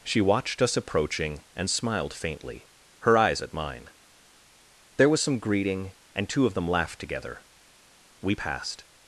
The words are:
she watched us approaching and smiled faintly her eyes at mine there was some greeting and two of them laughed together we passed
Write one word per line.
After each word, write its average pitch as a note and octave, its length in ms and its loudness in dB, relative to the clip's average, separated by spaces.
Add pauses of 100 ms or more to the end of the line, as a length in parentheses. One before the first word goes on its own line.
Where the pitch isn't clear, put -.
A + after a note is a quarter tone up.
she - 180 2
watched G2+ 400 2
us B2 160 2
approaching D#2 640 -2 (140)
and F2+ 140 -4
smiled F#2+ 440 -2
faintly - 540 -8 (320)
her A2+ 180 6
eyes G#2 240 4
at - 120 -10
mine D2 360 -6 (1080)
there C3+ 120 8
was D#3 120 4
some C3+ 180 0
greeting G2 520 0 (240)
and G2+ 120 -2
two C#3 180 2
of G#2+ 80 2
them F2+ 140 -2
laughed E2+ 320 -2
together C2 460 -10 (760)
we G2 140 0
passed - 520 -6 (240)